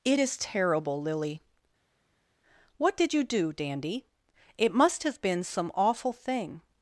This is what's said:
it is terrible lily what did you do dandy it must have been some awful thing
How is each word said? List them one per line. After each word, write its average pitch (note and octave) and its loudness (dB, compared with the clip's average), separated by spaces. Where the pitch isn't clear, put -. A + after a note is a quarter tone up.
it C#4 4
is C4+ 0
terrible D#3 0
lily D#3 -4
what E4+ 2
did E4+ 2
you D4 4
do E3+ 0
dandy D3 -6
it A3 2
must D#4 2
have C#4+ -4
been F3+ 0
some F3 -4
awful A#3 0
thing F#3+ -6